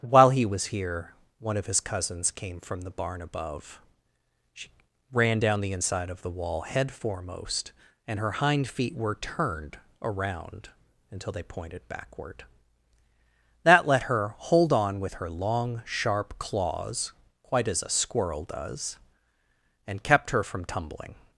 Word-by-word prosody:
While 130 0 +10
he 130 -3 +3
was 100 -2 -1
here, 85 -5 -5 0.2
one 110 -2 -3
of 100 - -4
his 95 - +5
cousins 85 0 -1
came 90 -1 -10
from 90 +1 -9
the 95 - -10
barn 90 -1 -7
above. 85 - -9 0.7
She - - -14 0.4
ran 115 -3 +4
down 105 -2 +3
the 100 -1 -3
inside 90 -1 -1
of 90 0 -11
the 90 - -6
wall, 85 -2 -5
head 135 +5 -1
foremost, 95 -8 -5 0.4
and 110 -3 -4
her 110 0 -1
hind 145 +4 +2
feet 120 +1 -3
were 110 -2 -2
turned 75 -7 -4 0.2
around 95 -5 -6 0.4
until - - -8
they - - -7
pointed - - -13
backward. - - -12 1.2
That 170 -1 +11
let 135 -4 +5
her 115 -4 -1
hold 170 -1 +5
on 100 -6 +2
with 95 - -6
her 90 - -7
long, 115 +7 -2
sharp 100 0 -1
claws, - - -3 0.3
quite - - 0
as - - +1
a - - -12
Squirrel - - +1
does, - - -7 0.9
and 100 -1 -8
kept - - +5
her - - +2
from 90 - -8
tumbling. 85 -4 -9
100 Hz, 150 wpm, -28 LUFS, 90-120 Hz, 1.2 s, That